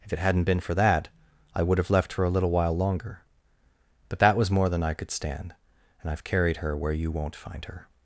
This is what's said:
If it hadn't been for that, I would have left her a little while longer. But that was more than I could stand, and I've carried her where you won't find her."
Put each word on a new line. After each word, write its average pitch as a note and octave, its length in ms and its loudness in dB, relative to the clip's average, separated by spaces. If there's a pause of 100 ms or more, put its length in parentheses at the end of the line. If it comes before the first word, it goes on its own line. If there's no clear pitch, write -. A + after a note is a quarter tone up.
If - 100 -6
it E2 60 -4
hadn't F2+ 260 2
been F2+ 140 2
for F2 160 -4
that, F#2 340 2 (440)
I F2 100 0
would F2 140 4
have F2+ 120 -2
left F#2+ 240 2
her F#2+ 100 0
a F2+ 60 2
little F#2 220 0
while E2+ 240 2
longer. F#2 480 -4 (840)
But F#2 100 -6
that G#2 180 6
was G2+ 140 2
more F#2+ 180 2
than E2+ 140 -2
I D#2+ 100 -2
could - 180 -10
stand, D#2 420 -8 (480)
and E2 80 -6
I've D2+ 140 -6
carried F2 340 0
her D2+ 180 -4
where D2+ 180 -2
you D#2+ 180 -2
won't D2+ 240 -6
find - 300 -12
her." - 220 -16 (180)